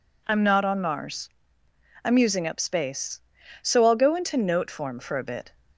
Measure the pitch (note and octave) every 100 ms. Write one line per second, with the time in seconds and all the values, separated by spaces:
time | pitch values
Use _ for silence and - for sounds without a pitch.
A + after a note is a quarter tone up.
0 | _ _ - G#3+ G#3 G3 G3 G3 F3 C#3+
1 | C#3 - - _ _ _ _ _ _ -
2 | - B3 A#3 F#3+ D#3+ - - F3 C3+ C#3
3 | - - _ _ - - - B3 A3+ A3+
4 | C4+ E4+ F4 C#4 F#3+ F3 - - C#3 -
5 | - C#3 B2 A#2+ - _ _